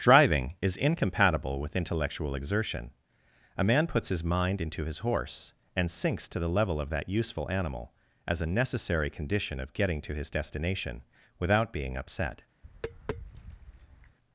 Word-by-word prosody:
Driving 70 +2 +8
is 95 -1 +2
incompatible 95 - +3
with 75 +3 -7
intellectual 80 -4 -2
exertion. 70 - -2 0.7
A - - 0
man 125 +10 +5
puts 115 -9 0
his 90 -3 0
mind 90 +3 +1
into 80 -1 -4
his 80 +8 -2
horse, 120 0 -1 0.2
and 90 -2 +1
sinks 85 - +3
to - - -3
the 85 - -1
level 85 -4 +1
of 70 - -6
that 75 -2 -3
useful 115 +4 -1
animal 70 -9 -3 0.4
as 85 -1 0
a 80 - -1
necessary 90 - +2
condition 80 -2 -3
of 65 - -9
getting 90 -7 0
to 75 - -7
his 75 -1 -5
destination 75 -6 -3 0.3
without 105 +2 +3
being 65 -3 -5
upset. 65 - -2
85 Hz, 145 wpm, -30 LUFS, 75-100 Hz, 0.7 s, Driving